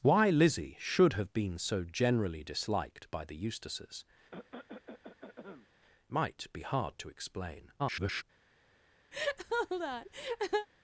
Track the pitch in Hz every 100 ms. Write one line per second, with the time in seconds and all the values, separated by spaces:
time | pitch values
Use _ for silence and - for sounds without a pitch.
0 | 131 190 214 151 165 113 71 - - -
1 | 180 104 95 110 101 85 - 101 85 -
2 | 123 123 95 80 73 71 - 101 67 -
3 | - 78 78 78 107 - - - - -
4 | - _ _ - - 240 - - - 226
5 | - - 202 - 196 156 104 _ _ _
6 | _ 139 135 - - - - 135 82 -
7 | 82 - - - 90 71 - _ 139 -
8 | 98 - - _ _ _ _ _ _ _
9 | _ 571 587 554 - 480 427 359 311 240
10 | 381 - 554 466 381 415 415 _